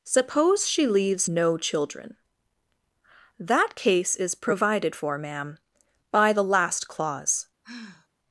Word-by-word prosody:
"Suppose 300 +10 +2
she 320 -5 +2
leaves 195 -3 +1
no 170 -1 +1
children?" 160 -3 -5 1.2
"That 425 +2 +1
case 185 -6 +2
is 180 -2 -3
provided 205 -4 -1
for, 145 -2 -5
ma'am, 145 0 -10 0.5
by 215 0 +5
the 205 -1 +1
last 190 -3 +1
clause. 155 -3 -2
190 Hz, 110 wpm, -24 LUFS, 160-215 Hz, 1.2 s, by